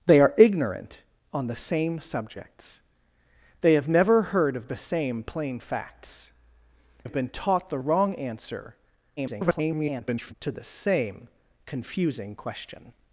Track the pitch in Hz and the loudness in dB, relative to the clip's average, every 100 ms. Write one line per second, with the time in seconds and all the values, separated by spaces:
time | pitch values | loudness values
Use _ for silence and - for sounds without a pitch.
0 | - 147 139 - 220 185 117 95 - - | 8 8 8 10 8 8 -2 -4 -12 -20
1 | _ _ _ 139 123 117 - 160 160 165 | _ _ _ -6 -6 -8 -4 -2 -2 -4
2 | - 127 110 95 - _ - - _ _ | -6 -8 -8 -14 -18 _ -18 -18 _ _
3 | _ _ _ _ _ _ 170 151 139 165 | _ _ _ _ _ _ 4 4 4 4
4 | 190 226 208 196 147 127 117 117 - 165 | 6 4 4 2 2 -2 -8 -10 -4 -4
5 | 139 117 110 160 147 123 - 120 - - | -2 -4 -6 -6 -6 -8 -6 -8 -8 -16
6 | - - - _ _ _ _ _ _ _ | -18 -16 -18 _ _ _ _ _ _ _
7 | 113 139 127 - 202 185 - 139 131 170 | -8 -6 -6 -4 0 -2 -2 -6 0 0
8 | 196 190 135 113 - 101 117 _ _ _ | 0 -2 -8 -8 -10 -10 -12 _ _ _
9 | _ - 131 107 170 165 156 156 151 131 | _ -8 -8 -2 -2 0 -2 -2 -4 -4
10 | 113 117 - - 147 - - - 202 180 | -4 -6 -8 -10 -8 -8 -12 -6 -2 0
11 | 110 95 120 _ _ _ - 131 110 - | -2 -8 -20 _ _ _ -10 -10 -6 -2
12 | 170 120 101 101 117 - - - 120 _ | -2 -2 -10 -10 -12 -12 -16 -18 -20 _
13 | _ | _